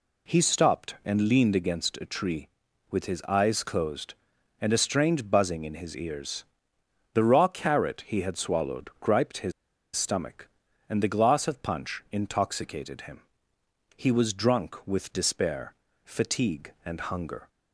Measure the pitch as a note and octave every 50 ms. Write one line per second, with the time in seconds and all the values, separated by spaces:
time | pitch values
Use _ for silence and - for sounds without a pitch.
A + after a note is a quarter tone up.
0 | _ _ _ _ _ - - F3 E3+ - - - E3 C3+ F2+ - - - - -
1 | _ G2+ G#2 G#2 G#2 G#2+ B2 C3+ B2+ G#2+ G2 F#2+ E2+ F#2 E2+ E2+ - - - -
2 | - - - - G#2+ F2+ E2 D2+ C#2 _ _ _ _ _ _ _ _ _ - F#2+
3 | - - F#2 E2 - - G2 G2 G2+ A2 A2 - - - - F#2+ E2 D2+ D2 C#2+
4 | - - - _ _ _ _ _ _ _ _ _ - G#2+ A2+ A2+ - - - C#3
5 | D3 E3 E3+ D3 A2+ G2+ G#2 G2+ G2+ F2+ E2+ D#2+ D#2 D#2 D#2 D#2+ F2+ E2 D#2 C2+
6 | E2 E2 D2+ C#2+ C#2+ - - - - _ _ _ _ _ _ _ _ _ _ _
7 | _ _ _ A2+ A2 A#2 B2 D3 F3+ F3+ - - - E3 D3+ C#3 F2+ C#2+ - -
8 | - - A2+ G2+ F2+ F#2+ F2 - - - F2 E2 D#2 C2+ B1+ C2 C#2 - _ _
9 | - - G#2 A#2 D3+ - - - - F#2+ - _ _ _ _ _ _ _ - -
10 | - - G#2 F#2 D2 A#1 - - - _ _ _ _ _ _ _ _ _ A2 G#2
11 | G#2 G2+ G2+ G#2 A2 A#2+ C#3+ D3 - - C#3+ _ - - F2+ C#2+ C2 - - -
12 | _ _ - G#2 G#2 - - G#2 G2 - - - E2+ - - D#2 C2+ - C#2 -
13 | - - C#2 - _ _ _ _ _ _ _ _ _ _ _ _ _ _ _ _
14 | - C3+ A#2+ A#2+ A#2+ A2 G2+ F#2+ G#2 A#2+ B2+ A#2+ D#2+ D#2 - - - - G2 -
15 | - - - F#2+ F2 - - - F#2+ E2 D2 C2+ B1 - _ _ _ _ _ _
16 | _ - - - A2+ - - - B2+ G#2 D#2+ C#2+ - - _ _ _ F2 E2+ E2
17 | - - F#2 F2 E2+ C#2+ B1+ - - _ _ _ _ _